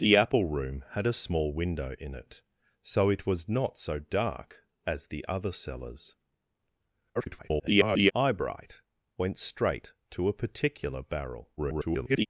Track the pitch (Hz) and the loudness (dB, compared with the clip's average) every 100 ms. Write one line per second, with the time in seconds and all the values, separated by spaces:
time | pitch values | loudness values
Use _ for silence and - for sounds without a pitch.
0 | 107 101 104 123 87 73 65 67 - 104 | 10 8 8 4 2 0 -2 -6 -6 -2
1 | 107 117 - 82 76 73 87 78 65 65 | -2 -2 -2 0 0 0 -2 -2 -6 -8
2 | 71 64 - - _ _ _ _ - - | -10 -12 -14 -20 _ _ _ _ -2 2
3 | 98 98 - 90 82 120 - - - 76 | 4 2 0 -2 -2 -2 -2 -4 -6 -6
4 | 76 95 113 64 - - _ _ - 76 | -2 0 0 -4 -14 -20 _ _ -6 -6
5 | - 76 - 92 98 - - 64 62 60 | -6 -8 -4 -4 -4 -6 -8 -8 -10 -12
6 | - _ _ _ _ _ _ _ _ _ | -16 _ _ _ _ _ _ _ _ _
7 | _ - 104 - - 113 - 101 104 104 | _ -6 -6 -12 -2 -2 4 4 4 6
8 | 98 - - 92 64 - - - _ _ | 4 4 2 2 -4 -4 -14 -20 _ _
9 | _ - 92 - - - 104 65 - _ | _ -4 -4 -2 -10 0 0 0 -10 _
10 | _ - 95 - 113 - 147 - 71 65 | _ -2 -2 0 -6 -2 -4 -2 -6 -6
11 | - 76 67 58 58 - 73 78 82 71 | -6 -6 -6 -10 -12 -4 -2 -2 -2 -2
12 | 64 135 | 0 0